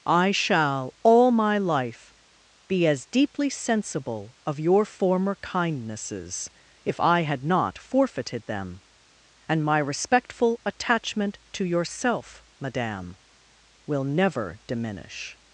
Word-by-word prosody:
I 175 Hz, +4 st, +5 dB
shall 140 Hz, -8 st, +2 dB
all 235 Hz, +2 st, +9 dB
my 215 Hz, -3 st, +3 dB
life 145 Hz, -, -2 dB, 0.5 s
be 180 Hz, -3 st, +2 dB
as 140 Hz, -4 st, +1 dB
deeply 285 Hz, +2 st, +1 dB
sensible 135 Hz, -, -4 dB
of 155 Hz, -1 st, -4 dB
your 185 Hz, +7 st, +4 dB
former 190 Hz, 0 st, 0 dB
kindnesses 110 Hz, -, -5 dB, 0.4 s
if -, -, -3 dB
I 170 Hz, +1 st, +5 dB
had 145 Hz, -5 st, -3 dB
not 175 Hz, +3 st, +1 dB
forfeited 135 Hz, -, -1 dB
them, 95 Hz, -3 st, -8 dB, 0.7 s
and 155 Hz, 0 st, +1 dB
my 150 Hz, 0 st, +3 dB
respectful 235 Hz, -, +1 dB
attachment 205 Hz, -1 st, -1 dB
to 195 Hz, -, -3 dB
yourself, 175 Hz, +7 st, -2 dB, 0.2 s
madame, 110 Hz, -9 st, -6 dB, 0.7 s
will 140 Hz, -2 st, -1 dB
never 135 Hz, -, 0 dB
diminish." 110 Hz, -, -8 dB
155 Hz, 110 wpm, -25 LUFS, 120-200 Hz, 0.7 s, all